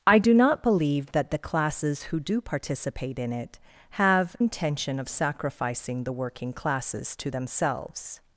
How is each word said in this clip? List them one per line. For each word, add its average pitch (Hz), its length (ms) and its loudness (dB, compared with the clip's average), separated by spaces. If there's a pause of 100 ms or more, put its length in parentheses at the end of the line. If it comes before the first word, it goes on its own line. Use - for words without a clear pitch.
I 202 100 8
do 220 160 6
not 254 300 6
believe 147 480 2
that 151 180 0
the 151 80 -2
classes 151 640 -2
who 165 160 -4
do 196 220 -2
participate 135 760 -6
in 120 120 -4
it 120 280 -8 (320)
have 185 460 2
intention 147 600 -2
of 131 120 -6
sacrificing 127 960 -4
the 127 80 -4
working 123 420 -6
classes - 640 -6
to - 140 -6
themselves. - 920 -6 (160)